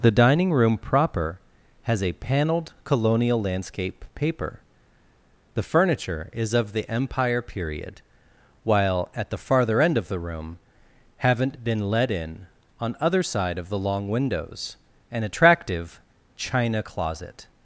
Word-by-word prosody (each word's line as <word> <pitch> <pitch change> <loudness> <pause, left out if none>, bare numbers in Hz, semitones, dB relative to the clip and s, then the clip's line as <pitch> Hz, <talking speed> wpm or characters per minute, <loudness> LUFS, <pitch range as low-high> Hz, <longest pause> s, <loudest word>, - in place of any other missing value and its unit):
The 115 - +8
dining 135 - +6
room 115 -7 +4
proper 95 - 0 0.4
has 115 -3 0
a 90 -3 0
paneled 160 - 0
Colonial 120 -3 +3
landscape 95 -1 -5
paper; 160 +2 -3 0.9
the - - -1
furniture 150 - +1
is 115 0 -2
of 110 -4 +1
the 110 -1 -3
Empire 120 0 0
period, 80 -10 -8 0.6
while 100 -4 +2
at - - -5
the - - -5
farther 125 -4 +2
end 160 +2 +5
of - - -8
the 95 - -4
room 85 -1 -9 0.6
haven't 125 0 +1
been 110 -4 -1
let 120 +3 +2
in 85 -2 -6 0.3
on 115 0 -3
other 170 +5 +3
side 90 - -2
of 90 0 -10
the 105 - -2
long 100 +1 -2
windows 125 +6 -3 0.4
an 115 -2 -3
attractive 100 - +4 0.3
china 115 -4 0
closet. 90 -8 -7
115 Hz, 135 wpm, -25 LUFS, 95-130 Hz, 0.9 s, The